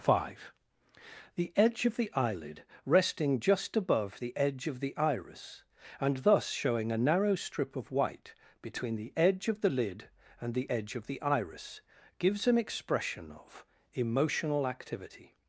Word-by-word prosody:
Five, - - +1 0.8
The 175 0 -3
edge 230 +3 +4
of 240 -2 +2
the 235 -3 -1
eyelid 90 - -2 0.2
resting 155 -7 +4
just 195 - +2
above 110 - 0
the 120 0 -6
edge 140 -2 0
of 135 -5 -4
the 135 0 -4
iris, 155 -3 -3 0.3
and 135 -1 +1
thus 205 +9 +5
showing 115 -2 0
a 115 - -1
narrow 180 - +3
strip - - -4
of - - -7
white - - -2 0.3
between 115 -2 -5
the 110 +2 -8
edge 185 +5 +3
of 215 -1 0
the 200 - +3
lid 120 - -2 0.3
and 120 0 -5
the 125 +2 -3
edge 115 -1 -3
of 110 -2 -9
the 140 - -6
iris, 145 -3 -2 0.4
gives 200 +4 +2
an 245 -1 +6
expression 90 - -2
of 75 - -19 0.3
Emotional 140 +4 +1
Activity. 125 - -9
140 Hz, 155 wpm, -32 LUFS, 120-185 Hz, 0.8 s, an